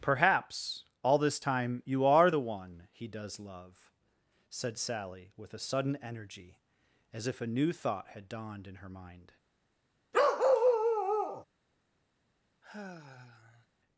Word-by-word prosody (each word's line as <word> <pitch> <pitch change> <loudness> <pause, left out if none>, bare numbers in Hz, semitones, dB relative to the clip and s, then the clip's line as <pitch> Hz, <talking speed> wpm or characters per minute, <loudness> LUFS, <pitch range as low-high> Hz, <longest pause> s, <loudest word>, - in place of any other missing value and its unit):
Perhaps - - +2 0.2
all 140 +4 +5
this 150 0 0
time 125 -3 -3
you 135 0 -1
are 165 +6 +8
the 155 -5 +2
one 95 -6 -10
he 115 - -13
does 105 -2 -11
love," 90 -2 -18 0.6
said 120 -3 -7
Sally, 95 -5 -7
with 110 +1 -18
a 110 - -12
sudden 135 +1 -2
energy, 100 -5 -14 0.5
as 115 +3 -6
if 125 - -8
a 120 - -5
new 135 +8 0
thought 170 -1 -5
had 105 -3 -18
dawned 105 -3 -12
in 95 -1 -17
her 100 0 -18
mind. 90 -1 -19
110 Hz, 115 wpm, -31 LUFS, 95-130 Hz, 0.6 s, are